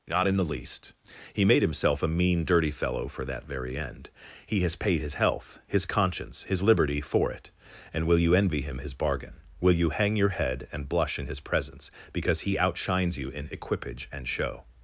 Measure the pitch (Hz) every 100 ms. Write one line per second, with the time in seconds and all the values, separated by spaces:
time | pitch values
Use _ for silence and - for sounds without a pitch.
0 | - 85 95 98 82 65 - - - _
1 | - - - - 98 135 90 78 78 71
2 | 82 82 90 87 80 87 78 73 67 62
3 | 62 - 65 62 60 67 64 69 69 -
4 | 65 _ - - - 104 87 - 107 80
5 | 73 - 107 57 - - _ 98 - -
6 | 92 - 55 - - 92 98 95 73 71
7 | 71 107 69 - - _ - - - 80
8 | 80 85 85 90 98 76 71 64 67 65
9 | 76 65 - - - - 90 85 82 -
10 | 104 107 98 95 69 64 - 76 69 85
11 | 76 - 67 67 - 82 71 71 - -
12 | - 90 85 82 101 92 92 - - 92
13 | 87 82 69 67 73 - - 98 62 62
14 | - 71 62 - 71 - - -